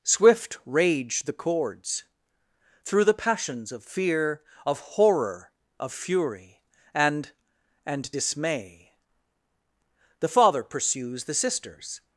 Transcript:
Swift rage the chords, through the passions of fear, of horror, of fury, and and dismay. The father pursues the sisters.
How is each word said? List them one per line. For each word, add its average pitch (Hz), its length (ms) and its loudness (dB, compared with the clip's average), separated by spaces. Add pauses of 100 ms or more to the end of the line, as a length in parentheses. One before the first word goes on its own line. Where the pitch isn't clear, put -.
Swift - 600 4
rage 139 580 0
the 147 100 -6
chords, 139 720 -4 (800)
through 202 180 4
the 214 100 6
passions 147 560 -4
of 117 140 -12
fear, 156 580 -2 (240)
of - 140 -2
horror, 131 720 2 (260)
of 131 140 -6
fury, 113 720 -4 (320)
and 147 380 0 (540)
and 139 260 -6
dismay. 127 800 -6 (1300)
The 165 80 0
father 190 340 6
pursues 123 600 -6
the 151 100 -6
sisters. - 680 -6 (140)